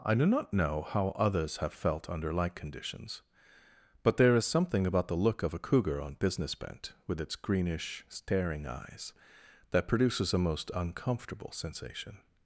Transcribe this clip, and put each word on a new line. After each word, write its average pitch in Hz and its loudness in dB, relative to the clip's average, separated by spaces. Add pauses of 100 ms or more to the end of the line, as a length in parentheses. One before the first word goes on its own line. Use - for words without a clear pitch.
I 110 2
do 131 4
not 233 2
know 78 2
how 95 0
others 95 0
have 76 -4
felt 80 -2
under 80 -4
like 87 0
conditions; - -10 (840)
but 113 4
there 123 8
is 117 4
something 120 2
about 90 2
the 87 -2
look 107 2
of 82 -2
a 87 -6
cougar 80 2
on 69 -10
business 87 -2
bent, - -12 (120)
with 82 -4
its - -6
greenish, 87 -2
staring 85 -2
eyes, - -10 (560)
that 90 2
produces 117 2
a 95 4
most 85 0
uncomfortable 90 -4
sensation. - -10 (260)